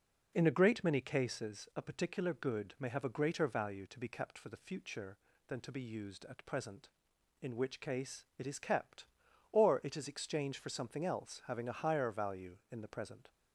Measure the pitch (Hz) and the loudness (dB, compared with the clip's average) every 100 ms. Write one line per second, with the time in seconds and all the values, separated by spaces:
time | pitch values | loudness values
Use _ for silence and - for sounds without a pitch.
0 | _ _ _ 202 165 139 190 - 175 139 | _ _ _ 6 6 10 8 8 4 2
1 | - 143 123 - 110 101 - - 151 - | 2 2 2 -2 -6 -6 -8 -8 -8 -4
2 | 175 - 180 151 139 110 98 - 127 135 | -4 0 -2 0 0 0 -4 -6 -4 -2
3 | 131 113 147 170 147 117 104 98 95 127 | -2 0 0 2 2 2 -2 -4 -10 -8
4 | 120 - 131 - - - - 185 - - | -8 -6 -8 -8 -14 -14 -10 -10 -8 -8
5 | 98 - _ _ _ 127 127 131 123 110 | -10 -12 _ _ _ -8 -6 -8 -6 -6
6 | 101 95 - 127 - 139 113 98 - _ | -6 -10 -14 -14 -6 -4 -4 -12 -18 _
7 | _ _ _ _ 139 117 131 - - 131 | _ _ _ _ -6 -2 -2 -2 -4 -4
8 | 135 - - - 131 - - 180 - - | -4 -10 -16 -8 -8 -8 0 0 0 -18
9 | - _ _ _ _ 214 208 135 147 156 | -20 _ _ _ _ 8 8 6 0 -4
10 | 135 - - 156 139 131 131 - 123 147 | -8 -8 -2 0 0 -4 -6 -4 -4 -2
11 | 175 117 113 - - 120 120 113 160 156 | 0 0 -4 -14 -6 -4 -2 0 2 2
12 | 120 104 101 95 92 90 _ 117 107 - | 2 0 -2 -2 -10 -14 _ -10 -8 -8
13 | 101 - - _ _ | -8 -10 -20 _ _